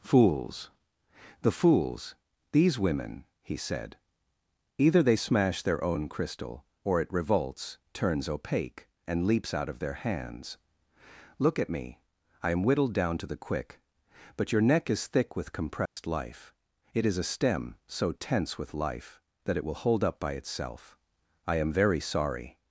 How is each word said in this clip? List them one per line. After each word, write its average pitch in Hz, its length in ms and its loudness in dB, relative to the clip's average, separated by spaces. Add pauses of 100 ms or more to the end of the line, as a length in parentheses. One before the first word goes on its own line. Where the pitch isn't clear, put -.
"Fools, 85 680 4 (680)
the 113 100 2
fools, 82 640 2 (360)
these 156 260 4
women!" 69 480 -2 (160)
he - 140 -8
said. 57 420 -8 (800)
"Either 160 260 4
they 120 120 6
smash 98 460 2
their 85 220 0
own 78 260 -2
crystal, 65 560 -8 (180)
or 92 160 2
it 78 140 -2
revolts, 85 640 0 (160)
turns 78 340 0
opaque, 78 640 -4 (180)
and 87 200 0
leaps 113 260 0
out 73 160 -4
of 71 100 -10
their 71 140 -4
hands. 65 640 -6 (840)
Look 139 200 2
at 117 100 -2
me, 64 320 -8 (400)
I 87 100 0
am 87 120 2
whittled 135 300 4
down 87 260 2
to 82 80 -6
the 76 100 -6
quick; - 420 -6 (580)
but - 140 -2
your 107 100 4
neck 139 280 4
is - 160 -2
thick - 300 0
with - 180 -8
compressed - 540 -6
life; 69 440 -6 (440)
it 113 100 2
is 92 140 2
a 87 40 -2
stem 73 520 -2 (100)
so - 260 -2
tense - 460 -2
with 73 160 -8
life 76 480 -6 (220)
that 90 140 -2
it - 60 -4
will 78 140 -6
hold 113 260 0
up 90 160 0
by 73 140 -2
itself. 64 640 -10 (480)
I 85 120 0
am 78 140 2
very 90 280 4
sorry." 67 580 -4 (120)